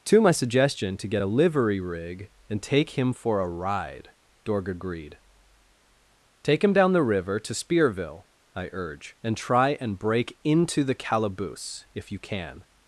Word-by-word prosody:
To 210 - +8
my 190 -5 +8
suggestion 130 - +1
to 105 - -8
get 100 0 -1
a 100 - -1
livery 120 - +3
rig 90 +2 -9 0.2
and 105 -1 -5
take 145 +5 +2
him 125 -2 0
for 115 -4 -1
a 90 - -2
ride, 95 +3 -5 0.4
Dorg 100 -3 -2
agreed. 85 -5 -9 1.2
"Take 150 +4 +2
him 205 -1 +6
down 190 -1 +6
the 175 -3 +5
river 100 -3 0
to 115 - -7
Spearville," 125 - 0 0.3
I - - -7
urge, - - -10
"and 110 -1 -2
try 130 +4 +3
and 105 -7 -5
break 110 +3 -1
into 155 0 +3
the 130 -2 -1
calaboose 110 -6 -4
if - - -12
you - - -8
can. - - -9
110 Hz, 165 wpm, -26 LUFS, 95-140 Hz, 1.2 s, To